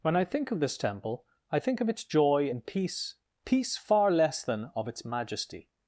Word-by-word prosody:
When 160 Hz, 0 st, +2 dB
I 180 Hz, +1 st, +4 dB
think 275 Hz, +6 st, -2 dB
of 225 Hz, -, -2 dB
this 140 Hz, -3 st, 0 dB
temple, 110 Hz, +4 st, -4 dB, 0.3 s
I 150 Hz, -, +3 dB
think 255 Hz, -, -1 dB
of 240 Hz, -2 st, +1 dB
its 225 Hz, -, -2 dB
joy 145 Hz, -2 st, +4 dB
and 120 Hz, -1 st, -5 dB
peace 195 Hz, -, -3 dB, 0.3 s
peace 255 Hz, -1 st, +2 dB
far 205 Hz, -2 st, +4 dB
less 160 Hz, -2 st, +3 dB
than 110 Hz, +2 st, -4 dB
of 110 Hz, -, -3 dB
its 120 Hz, 0 st, -8 dB
majesty. 120 Hz, -1 st, -5 dB
160 Hz, 205 wpm, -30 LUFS, -, 0.3 s, I